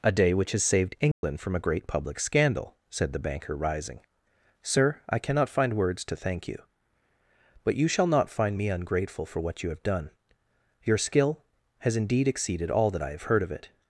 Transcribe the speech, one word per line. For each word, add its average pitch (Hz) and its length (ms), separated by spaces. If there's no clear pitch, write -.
"A 110 80
day 92 220
which 95 200
has 104 100
saved 92 360
England 85 400
from 92 160
a 87 40
great 85 260
public 73 340
scandal," - 560
said 69 240
the 71 80
banker, 73 340
rising. 76 440
"Sir, 135 440
I 113 120
cannot 139 280
find 123 280
words 92 300
to - 100
thank 90 320
you, - 160
but - 120
you 147 120
shall 180 200
not 151 200
find 104 300
me 104 140
ungrateful 90 560
for - 140
what 82 220
you 87 60
have 80 140
done. 92 280
Your 110 120
skill 143 480
has 113 180
indeed 123 300
exceeded 85 420
all 107 220
that 80 100
I 71 80
have 76 140
heard 107 180
of 82 100
it. - 160